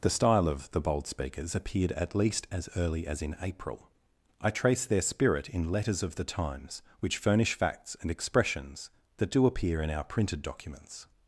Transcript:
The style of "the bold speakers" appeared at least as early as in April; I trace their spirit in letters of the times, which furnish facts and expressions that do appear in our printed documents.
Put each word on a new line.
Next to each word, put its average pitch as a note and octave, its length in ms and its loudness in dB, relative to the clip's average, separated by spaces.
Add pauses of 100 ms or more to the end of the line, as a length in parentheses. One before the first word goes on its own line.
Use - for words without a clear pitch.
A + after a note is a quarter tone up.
The - 80 4
style A2 380 4
of C#2+ 240 -2
"the D#2+ 100 0
bold D2+ 240 -2
speakers" C2+ 480 -6
appeared F#2 380 0
at - 240 -4
least G#2 380 0
as F2 240 -6
early E2 280 0
as D2+ 160 -4
in D2+ 200 -4
April; - 500 -8 (480)
I G#2+ 100 0
trace B2+ 360 2
their G2 160 4
spirit F2 480 0
in E2+ 240 0
letters G#2 300 0
of F2 120 -4
the F2+ 80 -4
times, C#2 580 -6 (200)
which - 160 -2
furnish G#2+ 360 4
facts - 480 -2
and - 80 -4
expressions - 840 -2 (260)
that F#2+ 120 0
do C3 160 4
appear E2+ 360 2
in D#2 100 0
our D2+ 140 -2
printed F#2+ 360 -2
documents. - 680 -14 (200)